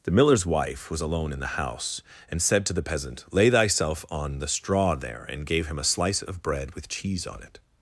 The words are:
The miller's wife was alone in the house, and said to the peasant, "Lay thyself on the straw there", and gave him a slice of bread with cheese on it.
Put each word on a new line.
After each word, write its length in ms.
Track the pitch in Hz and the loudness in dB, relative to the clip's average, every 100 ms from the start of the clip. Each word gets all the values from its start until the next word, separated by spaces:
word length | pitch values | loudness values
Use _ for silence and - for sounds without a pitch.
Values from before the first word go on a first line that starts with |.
The 80 | - | 4
miller's 340 | 92 147 120 | 6 6 6
wife 440 | 85 78 64 67 - | 4 0 0 -6 -8
was 120 | 82 | -4
alone 300 | 78 82 78 | -2 -2 -2
in 80 | 69 | -4
the 180 | 65 - | -6 -4
house, 440 | 69 57 - - - - - | -4 -6 -8 -8 -12 -20 -8
and 120 | 85 | -2
said 240 | - 101 | 2 2
to 80 | 101 | 2
the 80 | 87 | -2
peasant, 440 | 76 76 67 62 - | -2 -4 -6 -12 -2
"Lay 180 | 92 117 | 4 6
thyself 520 | 120 107 - 78 80 - | 6 4 2 0 -2 -6
on 300 | 78 73 69 | -6 -4 -4
the 80 | - | -4
straw 480 | - - 98 95 | -4 0 2 2
there", 300 | 71 64 57 | 0 -4 -10
and 200 | - 67 | -10 -10
gave 220 | 76 82 78 | -2 -2 0
him 100 | 76 | -2
a 60 | |
slice 400 | - - 90 101 | -2 0 0 -2
of 180 | - 90 | -6 -6
bread 340 | 78 71 65 | -4 -4 -4
with 140 | - - | -10 -10
cheese 400 | - 98 92 - | -6 -4 -4 -6
on 160 | 50 | -12
it. 180 | - - _ _ | -16 -20 _ _